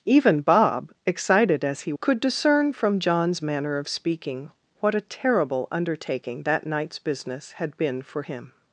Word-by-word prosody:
Even 230 - +6
Bob, 215 +8 +4
excited 190 -2 +3
as 140 0 -2
he 165 - -5
could 270 -5 +1
discern 290 +2 +3
from 210 -7 0
John's 170 0 +1
manner 145 -1 -3
of 145 +1 -6
speaking 155 -3 -5 0.3
what 210 0 +1
a 210 - +1
terrible 185 - 0
undertaking 150 -7 -4
that 150 +1 0
night's 155 +1 -4
business 135 -2 -7
had 160 -4 -7
been 135 -5 -2
for 145 +1 -7
him. 140 -3 -11
160 Hz, 160 wpm, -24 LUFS, 145-210 Hz, 0.3 s, Even